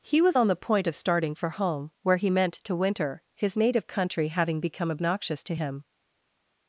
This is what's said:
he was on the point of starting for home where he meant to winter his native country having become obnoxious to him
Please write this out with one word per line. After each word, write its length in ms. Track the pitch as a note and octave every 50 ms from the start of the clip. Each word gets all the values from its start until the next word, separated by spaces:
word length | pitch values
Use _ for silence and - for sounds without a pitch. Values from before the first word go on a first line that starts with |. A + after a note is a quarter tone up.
he 200 | _ - - D#4
was 160 | E4+ F#4 E4
on 120 | C4 A#3
the 80 | G#3 F3+
point 320 | - - - A3 G3+ F3+
of 80 | F3+ D3+
starting 400 | - - F#3+ F3 F3 D#3+ D3+ D3+
for 160 | - - E3
home 400 | - - G3+ F3+ D#3 C#3+ C#3+ D#3 _ _
where 140 | _ F#3 F#3
he 140 | F3 G3 F#3+
meant 240 | F#3 F#3 F#3+ F3 - -
to 120 | _ - F#3
winter 480 | E3+ F#3 G3 G3+ - D#3+ C#3 C3+ - _ _ _
his 220 | - G#3+ G3 -
native 300 | G#3+ A3 A#3+ B3 A3 -
country 420 | - - G#3 F#3 F3 - E3+ D#3 D#3
having 320 | D#3 F3+ E3+ E3+ D#3+ D#3
become 300 | D3+ E3+ - - F3+ E3
obnoxious 520 | D#3 D3 E3+ E3+ F3+ G3+ - - D#3 D3
to 120 | - - E3+
him 300 | D#3 D#3 C#3+ C#3 C#3 C#3+ _ _ _ _ _ _ _ _ _ _ _ _ _ _ _ _